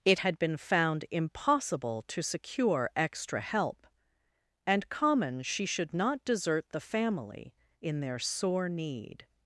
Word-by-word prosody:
It 190 -1 +8
had 180 -3 +1
been 160 -2 +1
found 160 -1 +2
impossible 160 - +1
to 175 - -4
secure 180 - +1
extra 160 -1 -1
help, - - -1 0.8
and 195 +1 +3
common 245 - +2
she 195 +9 -1
should 175 -2 -1
not 260 +10 0
desert 170 -10 +1
the 155 - -4
family 210 - -3 0.3
in 150 -2 -3
their 125 -3 -4
sore 185 - 0
need. 155 -10 -7
170 Hz, 135 wpm, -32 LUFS, 155-195 Hz, 0.8 s, It